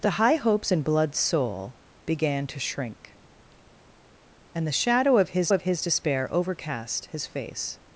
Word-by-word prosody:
The 210 Hz, -, +2 dB
high 225 Hz, -, +4 dB
hopes 220 Hz, -8 st, +1 dB
in 175 Hz, -4 st, +3 dB
Blood's 155 Hz, 0 st, +1 dB
soul, 120 Hz, -, 0 dB, 0.3 s
began 150 Hz, -3 st, -1 dB
to 140 Hz, +1 st, -10 dB
shrink. 125 Hz, -3 st, -6 dB, 1.4 s
And 165 Hz, -1 st, -3 dB
the 155 Hz, -, -2 dB
shadow 245 Hz, -, +4 dB
of 195 Hz, -, +4 dB
his 180 Hz, +1 st, 0 dB
of 190 Hz, -2 st, +3 dB
his 180 Hz, -2 st, -1 dB
despair 145 Hz, -6 st, 0 dB
overcast 160 Hz, -10 st, -3 dB
his -, -, -5 dB
face. -, -, -6 dB
160 Hz, 150 wpm, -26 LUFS, 140-190 Hz, 1.4 s, high